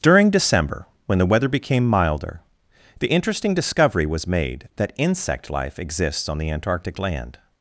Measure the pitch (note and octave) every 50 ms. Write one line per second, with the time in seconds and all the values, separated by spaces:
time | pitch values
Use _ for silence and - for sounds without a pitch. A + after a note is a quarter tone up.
0 | - D3+ F3 G3 G3+ G#3 G3 F#3+ - - - F2+ D#2 C#2+ - - - _ _ _
1 | _ - G2+ F#2 F#2 F2+ G#2+ A#2 C3+ C3+ C#3 C3+ - - C3+ B2 B2 A#2+ A2 G2
2 | F2 D#2+ D#2 D2 D#2 D#2+ D#2+ E2 _ _ _ _ _ _ _ _ _ _ _ -
3 | - - D3 F3 - A3+ G3+ - - G#3 F#3+ F3+ - - - - D#3 C3+ - F2+
4 | D#2 D2+ D#2+ D#2+ - F2 F2+ F2 D2 C2 B1+ C#2+ - - _ - G#2+ - - -
5 | C#3+ F3+ F#3 F#3 - - C#2+ C2 - - C#2+ C#2 C2+ C#2+ - - F2 D2 D#2+ E2+
6 | F2+ D2 C#2+ - - - D2+ D2+ D#2 D#2 D#2 D#2+ - G2 F2+ E2+ - F#2+ - -
7 | F#2+ F#2+ E2 C2+ A#1 B1 - _ _ _ _ _